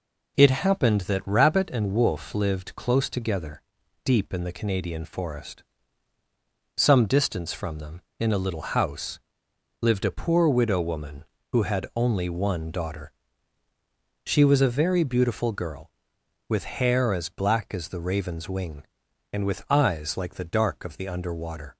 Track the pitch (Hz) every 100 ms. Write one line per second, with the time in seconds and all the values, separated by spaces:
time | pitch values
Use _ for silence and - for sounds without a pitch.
0 | _ _ _ - 139 131 185 196 120 104
1 | 90 95 98 104 147 190 190 117 104 101
2 | 113 78 - 101 101 95 - - - 127
3 | - 127 113 98 80 73 _ _ _ _
4 | - 120 - 90 87 - 104 95 85 82
5 | 80 - 87 73 - - _ _ _ _
6 | _ _ _ _ _ _ _ - - 131
7 | 104 139 - 95 85 - 87 78 76 82
8 | _ _ 113 101 92 82 - 127 87 76
9 | - - _ _ _ _ _ _ 117 101
10 | 101 - - 170 165 123 117 92 85 80
11 | 73 73 - _ _ 120 95 101 - 117
12 | 123 101 90 87 101 87 80 87 82 82
13 | - _ _ _ _ _ _ _ _ _
14 | _ _ - 147 143 139 135 120 175 180
15 | 151 123 123 - 120 98 85 78 80 _
16 | _ _ _ _ _ 107 - - 123 123
17 | 123 92 85 - 98 110 - 92 80 90
18 | 87 98 92 82 87 92 87 76 - _
19 | _ _ _ 104 98 95 - 147 120 80
20 | 76 - 90 - 113 110 107 - 90 -
21 | 95 90 90 82 80 80 76